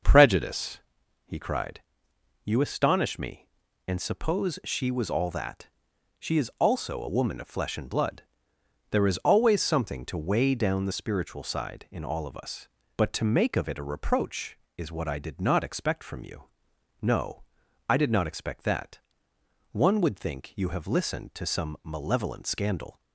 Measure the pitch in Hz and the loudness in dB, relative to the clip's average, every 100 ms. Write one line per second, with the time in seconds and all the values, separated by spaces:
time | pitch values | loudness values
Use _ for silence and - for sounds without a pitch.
0 | - 139 139 92 - - - - _ _ | 10 12 10 8 0 -6 -10 -12 _ _
1 | _ _ _ 80 - 69 50 - _ _ | _ _ _ -10 -4 -4 -4 -10 _ _
2 | _ _ _ _ - 113 139 - 143 185 | _ _ _ _ 0 0 0 2 2 4
3 | 143 - 64 - _ _ _ _ - 90 | 0 -4 -8 -8 _ _ _ _ -4 -4
4 | - 92 - 185 196 - - - 123 123 | -4 -2 0 0 -2 -6 -8 -4 -2 -2
5 | 107 78 87 80 57 - - _ _ _ | 0 0 -2 -4 -8 -10 -20 _ _ _
6 | _ _ - 160 120 _ 175 254 - 65 | _ _ -2 0 0 _ 0 0 -4 -6
7 | 60 104 120 60 - - 78 - 67 127 | -2 0 0 -2 -6 -4 -4 -6 -4 -2
8 | 135 - _ _ _ _ _ _ _ 104 | -2 -6 _ _ _ _ _ _ _ 2
9 | 98 90 - 202 233 208 - 151 117 64 | 2 2 4 6 6 2 2 0 0 -6
10 | 64 87 80 104 135 127 107 95 98 - | -6 -6 0 2 2 2 2 2 -2 -4
11 | - 101 85 71 - 76 52 50 - 92 | -2 -2 -4 -8 -6 -6 -6 -12 -12 -10
12 | 73 80 71 - - - - _ _ - | -4 -4 -4 -10 -12 -14 -16 _ _ -2
13 | 107 - 110 127 247 - 76 71 71 73 | 0 2 2 2 2 0 -2 -6 -6 -4
14 | - 262 - - - - _ - 80 82 | 0 0 0 -8 -12 -16 _ -12 -8 -6
15 | 78 73 76 73 98 165 82 - 151 160 | -4 -4 -8 -4 0 0 -2 -4 -4 -6
16 | - - 50 - - _ _ _ _ _ | -8 -12 -12 -16 -20 _ _ _ _ _
17 | 104 107 52 - - _ _ _ - 123 | 0 0 -2 -10 -20 _ _ _ 0 2
18 | 143 110 82 - - - - 90 - - | 4 2 0 -4 -8 -4 -2 -2 -4 -20
19 | _ _ _ _ _ _ _ 104 151 214 | _ _ _ _ _ _ _ 2 2 4
20 | 170 101 90 67 - - 90 90 85 143 | 0 0 -4 -6 -10 -4 -2 -2 -2 -2
21 | - - 52 - 87 - 80 78 - 78 | -2 -6 -8 -8 -6 -4 -4 -6 -8 -6
22 | 73 120 92 55 - - 101 95 - - | -2 -2 -2 -6 -8 -2 -2 -2 -6 -14
23 | _ | _